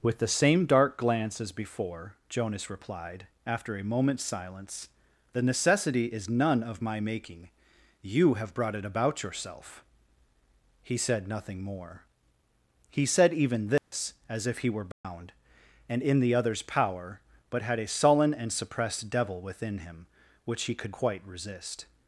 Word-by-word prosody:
With 115 -1 +2
the 115 - 0
same 155 +9 +6
dark 140 -1 +6
glance 115 -3 0
as 110 -4 -5
before, 95 -2 -8
Jonas 110 -5 -3
replied, 90 -1 -11 0.2
after 115 -2 -4
a 100 - -8
moment's 130 +5 +1
silence: 95 +2 -7 0.5
'The 125 0 -1
necessity 135 0 +4
is 110 -4 -6
none 125 +2 +3
of 115 0 -9
my 110 -1 -3
making. 105 -5 -6 0.5
You 135 - +5
have 110 -3 -7
brought 110 -3 -1
it 105 - -6
about 105 -2 0
yourself.' - - -9 1.0
He 125 - -3
said 115 -5 0
nothing 105 -2 -7
more. 95 -3 -10 0.9
He 145 - +1
said 175 +5 +7
even 125 -9 +1
this 145 +7 0
as 110 +1 -4
if 120 - -2
he 125 - +1
were 105 -2 -5
bound, 90 -1 -14 0.5
and 120 +1 -2
in 140 0 +4
the 120 -2 +4
other's 120 -3 +1
power, 90 -2 -1 0.3
but 125 - -1
had 120 +2 -1
a 110 -1 -4
sullen 150 +4 +6
and 115 -5 -6
suppressed 110 0 -3
devil 120 -7 -1
within 95 +3 -7
him, 85 0 -16 0.4
which 115 0 -3
he 120 - -2
could 110 -4 -9
quite 100 -4 -2
resist. 90 0 -10
110 Hz, 160 wpm, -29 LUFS, 100-125 Hz, 1.0 s, said